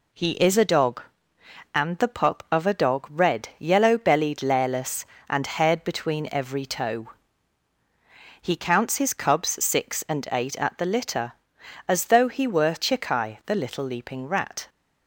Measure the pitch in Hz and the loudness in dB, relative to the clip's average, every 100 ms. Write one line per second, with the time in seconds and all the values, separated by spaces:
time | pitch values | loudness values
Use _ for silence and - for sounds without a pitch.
0 | _ - 170 - 180 196 208 160 127 - | _ -4 -4 2 4 4 4 4 2 -2
1 | - _ _ _ - - - 147 156 175 | -18 _ _ _ -20 -20 -4 -2 -2 0
2 | 240 - 147 - - 160 185 208 139 135 | -2 2 0 0 -2 0 0 2 0 0
3 | - 147 175 117 - _ 156 190 226 233 | -4 0 0 0 -8 _ 2 4 4 4
4 | 202 151 151 147 135 131 131 127 131 - | 4 4 2 -2 0 2 0 -2 -6 -10
5 | - - - 143 135 - 160 165 - - | -12 -20 -4 -4 -2 2 2 2 -2 -4
6 | 160 151 151 143 127 139 135 - 120 113 | -4 -4 -4 -6 -4 -6 -6 -6 -4 -6
7 | 110 - _ _ _ _ _ _ _ _ | -10 -20 _ _ _ _ _ _ _ _
8 | _ - - - - 165 - 180 175 - | _ -20 -20 -10 -4 -4 2 2 2 -2
9 | 269 - - 156 - - - 147 - - | -2 0 2 2 0 -4 0 0 -2 -8
10 | - 151 - 127 131 - 143 - 180 226 | -4 -6 -2 -4 -4 -4 -4 -2 -4 -4
11 | - 127 120 _ _ _ - - - 185 | -4 -6 -6 _ _ _ -20 -12 0 0
12 | - 233 254 247 262 170 156 165 - - | 6 6 6 0 0 2 2 0 -2 -2
13 | - 123 110 107 - 208 127 - 135 120 | 0 -2 -2 -8 -4 -4 -4 -6 -6 -6
14 | - 131 131 190 - - - _ _ _ | -8 -12 -4 -4 -4 -12 -16 _ _ _